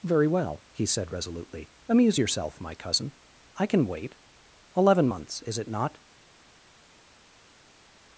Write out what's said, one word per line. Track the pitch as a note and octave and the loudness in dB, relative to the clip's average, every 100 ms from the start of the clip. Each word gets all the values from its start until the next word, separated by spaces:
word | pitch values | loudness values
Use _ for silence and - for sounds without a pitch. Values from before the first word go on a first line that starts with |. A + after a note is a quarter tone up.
"Very | F3 D#3+ D3+ | 2 2 4
well," | F3+ A2+ D2+ _ | 2 -2 -8 _
he | - G#2+ | -6 -2
said | - F2+ | -2 -4
resolutely. | F2+ F2 E2+ - E2 D2+ _ - | -8 -8 -10 -12 -16 -16 _ 2
"Amuse | A#3 A#3 D#3+ | 4 4 4
yourself, | G#2 - D#2 - | 0 -2 -6 -8
my | E2 D#2+ | -14 -12
cousin; | F2+ - C3+ - _ - - - | -2 -2 -2 -12 _ -20 -20 -4
I | G3+ | 2
can | G3+ | 2
wait. | G#2+ D#2+ A2 - _ _ _ _ _ - | 2 -2 -10 -14 _ _ _ _ _ 2
Eleven | G3 F#3 C3+ | 4 6 4
months, | F#2 D2 - | 0 -10 -10
is | - A2 | -8 -8
it | A2 | -6
not?" | A2 C#3 - _ - _ _ _ _ _ _ _ _ _ _ _ _ _ _ _ _ _ _ _ | -4 -4 -6 _ -20 _ _ _ _ _ _ _ _ _ _ _ _ _ _ _ _ _ _ _